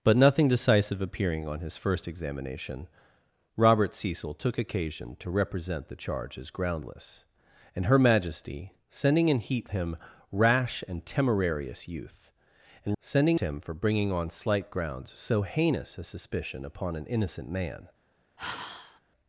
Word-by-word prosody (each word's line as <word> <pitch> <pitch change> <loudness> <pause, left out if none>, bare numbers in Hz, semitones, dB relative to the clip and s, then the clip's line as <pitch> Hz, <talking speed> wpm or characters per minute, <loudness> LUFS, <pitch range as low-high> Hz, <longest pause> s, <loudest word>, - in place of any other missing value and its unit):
But 110 +1 +7
nothing 140 +3 +8
decisive 105 -5 +5
appearing 90 -4 -2
on 75 0 -5
his 80 -2 -5
first 95 -3 -2
examination, 70 -3 -7 0.7
Robert 110 -3 +6
Cecil 75 - -3
took 125 +6 -3
occasion 80 - -4
to - - -9
represent 90 -5 -2
the - - -10
charge - - -6
as 65 - -10
groundless; 85 -4 -6 0.5
and 95 - -2
her 135 +6 +7
majesty, 95 - +2 0.2
sending 155 +4 +4
in 145 - +5
heat 120 0 -3
him 85 -5 -3 0.4
"rash 115 +4 +4
and 90 -2 -8
temerarious 90 - 0
youth," - - -12 0.5
and 105 0 -1
sending 160 +4 +3
him 75 -3 -3
for 80 - -9
bringing 105 +3 +1
on 85 -2 -2
slight 100 +3 -1
grounds 75 -8 -5
so 105 - 0
heinous 155 +6 0
a - - -9
suspicion 65 +1 -6
upon 85 +3 -6
an 75 - -9
innocent 110 -9 -2
man. 90 -1 -6
95 Hz, 140 wpm, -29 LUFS, 80-115 Hz, 0.7 s, nothing